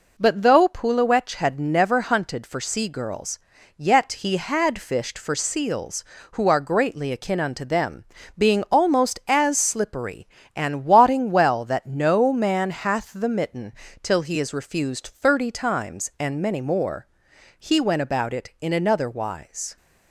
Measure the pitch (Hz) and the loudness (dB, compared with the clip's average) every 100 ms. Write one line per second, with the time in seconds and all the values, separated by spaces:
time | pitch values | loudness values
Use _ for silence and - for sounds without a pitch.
0 | _ _ 214 190 233 277 359 - 233 240 | _ _ 0 4 6 8 6 0 -2 0
1 | 240 247 - - 147 135 147 160 190 247 | 2 2 0 -2 -2 -2 0 2 4 2
2 | 220 226 185 123 113 135 - 214 214 139 | 0 -2 -2 -10 -8 -10 -6 -6 -6 -6
3 | 113 95 - - _ _ - - 151 262 | -8 -8 -10 -12 _ _ -20 -6 2 2
4 | - - 196 185 - 302 330 214 - 127 | 2 -8 -4 -4 -2 0 0 -2 -4 -4
5 | 117 - - 147 - 311 277 127 - - | -4 -12 -6 -4 -4 -4 -4 -6 -6 -12
6 | - - - - 196 151 143 185 269 147 | -14 -20 -12 -2 2 2 2 0 0 -4
7 | 143 127 - 180 151 127 127 170 127 69 | -6 -6 -4 -2 -2 -6 -2 -2 -2 -6
8 | - - - - 214 202 - 277 349 269 | -20 -20 -20 0 2 2 2 2 4 2
9 | 254 - - 277 294 285 - 220 208 139 | 2 -2 0 2 2 0 -2 -2 -4 -4
10 | 113 - - _ _ - 147 143 139 208 | -8 -10 -18 _ _ -6 -4 -4 6 8
11 | 247 269 240 180 156 117 117 131 131 139 | 8 4 2 4 4 2 -2 -4 -2 0
12 | 151 196 254 262 208 190 190 175 202 214 | 2 4 2 2 0 0 -2 -4 -2 -4
13 | - 190 233 220 156 127 104 - - - | -6 -6 -4 -2 -4 -6 -12 -14 -20 -16
14 | - 185 151 165 139 143 - 170 139 127 | 0 0 0 -4 -2 -6 -6 -4 -4 -6
15 | - _ 269 285 240 - 247 165 104 87 | -12 _ 0 2 -2 -4 -4 -2 -4 -10
16 | - _ 143 143 202 165 131 185 123 71 | -12 _ -4 -2 -4 -4 -2 -2 -2 -6
17 | _ _ _ _ - _ - 262 226 160 | _ _ _ _ -20 _ -2 0 2 0
18 | 135 131 117 120 - _ 160 170 185 214 | -2 -2 -2 -6 -10 _ -2 0 2 0
19 | 123 117 107 85 69 - - - _ _ | -2 -4 -6 -8 -14 -14 -14 -14 _ _
20 | _ | _